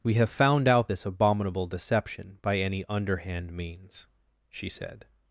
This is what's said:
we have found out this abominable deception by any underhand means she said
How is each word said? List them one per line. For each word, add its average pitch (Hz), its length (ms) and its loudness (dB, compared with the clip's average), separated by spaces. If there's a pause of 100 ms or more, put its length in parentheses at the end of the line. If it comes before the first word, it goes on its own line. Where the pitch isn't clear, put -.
we 113 120 2
have 113 140 4
found 139 380 4
out 123 220 4
this - 180 -4
abominable 98 640 0
deception 95 720 -4
by 101 160 0
any 95 320 -2
underhand 92 640 -4
means 87 560 -12 (420)
she - 200 -10
said - 380 -12 (240)